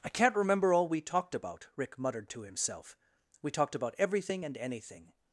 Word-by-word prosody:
"I - - -5
can't 245 +1 +5
remember 195 -2 +5
all 175 0 +6
we 160 -1 -1
talked 180 +3 -1
about," - - -8
Rick 135 -1 -6
muttered 130 -5 -4
to 120 - -9
himself. 100 -4 -3 0.4
"We 150 - -4
talked 145 -2 +1
about 120 -2 -3
everything 195 -3 0
and 150 -3 -7
anything. 110 -9 -9
155 Hz, 190 wpm, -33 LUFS, 125-190 Hz, 0.4 s, all